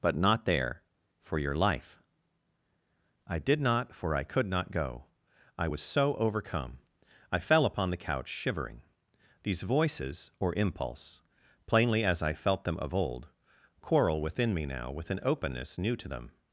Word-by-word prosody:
but - - +3
not - - +4
there...! 65 -2 +1 0.4
for 80 - -3
your 70 -1 -1
life!' 80 - +1 1.3
I - - -3
did 145 +2 +3
not 120 -2 +2
for 80 -3 -2
I 70 - 0
could - - 0
not 90 -1 -1
go: 65 -6 -3 0.5
I 85 - 0
was 75 -2 -3
so 140 - +2
overcome. 95 - -2 0.5
I - - +2
fell 155 -2 +6
upon 100 -5 0
the 90 - -2
couch 75 -7 -4
shivering. - - -4 0.6
These 95 -4 -1
Voices, 135 - 0
or 90 -2 0
impulse, 105 -3 -2 0.5
plainly 115 -1 +5
as 90 -5 +2
I 75 0 +1
felt 95 +4 0
them - - -2
of - - -5
old, - - -2 0.5
quarrel 80 -1 +3
within 105 +8 0
me 80 -3 -2
now 65 -2 -6
with 80 +6 -8
an 95 - -1
openness 75 - -2
new 110 +7 0
to - - -11
them. - - -9
90 Hz, 165 wpm, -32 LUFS, 70-115 Hz, 1.3 s, fell